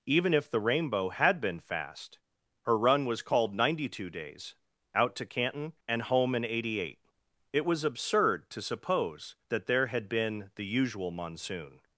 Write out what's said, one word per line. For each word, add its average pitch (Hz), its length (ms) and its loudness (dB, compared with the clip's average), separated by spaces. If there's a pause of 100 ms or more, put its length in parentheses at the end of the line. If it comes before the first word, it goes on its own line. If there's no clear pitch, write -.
Even 170 280 4
if 147 160 2
the 117 100 2
Rainbow 113 500 2
had 165 300 2
been 92 200 -2
fast 78 600 -8 (440)
her 117 140 2
run 131 280 4
was 117 160 -2
called 113 320 0
ninety 135 360 0
two 92 200 -8
days 80 460 -12 (380)
out 117 220 4
to - 100 -6
Canton 143 480 -4 (140)
and 117 160 0
home 127 320 2
in 120 100 0
eighty 113 340 -2
eight 82 200 -6 (520)
it 147 140 0
was 165 180 0
absurd 139 680 0
to 110 100 -8
suppose 110 760 -4 (140)
that 110 160 -2
there 127 220 2
had 120 200 -4
been 110 480 -2
the 104 100 -6
usual 107 460 0
monsoon. 82 680 -8 (160)